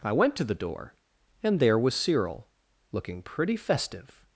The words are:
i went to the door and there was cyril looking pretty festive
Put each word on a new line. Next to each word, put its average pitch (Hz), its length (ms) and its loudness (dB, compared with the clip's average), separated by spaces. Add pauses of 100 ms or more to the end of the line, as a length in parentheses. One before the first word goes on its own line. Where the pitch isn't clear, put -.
i 107 80 -2
went 220 260 2
to 175 60 -2
the 104 120 -2
door - 400 -8 (480)
and 208 160 2
there 113 180 6
was 127 180 2
cyril 92 520 -2 (440)
looking - 300 -6
pretty 175 340 -4
festive - 720 -4 (100)